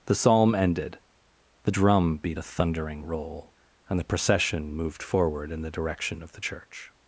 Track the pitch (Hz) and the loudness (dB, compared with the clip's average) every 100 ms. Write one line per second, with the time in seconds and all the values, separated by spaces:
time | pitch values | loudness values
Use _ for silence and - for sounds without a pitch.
0 | - 101 123 113 110 101 92 80 76 - | 0 2 6 6 6 4 2 0 -4 -12
1 | _ _ _ _ _ _ - 98 101 101 | _ _ _ _ _ _ -2 4 4 6
2 | 85 78 82 80 - - 85 80 78 73 | 4 0 -4 -6 -8 -2 0 0 -6 -8
3 | 73 80 78 76 - _ _ _ _ 92 | -8 -8 -8 -12 -16 _ _ _ _ -4
4 | - 87 - 98 - 82 76 76 80 - | -2 -2 2 2 2 -4 -4 -4 -4 -6
5 | - 98 85 73 73 80 80 80 80 78 | -2 2 2 0 -8 -6 -6 -4 -6 -4
6 | - 80 80 - - 80 - - - _ | -8 -8 -12 -10 -10 -10 -14 -20 -20 _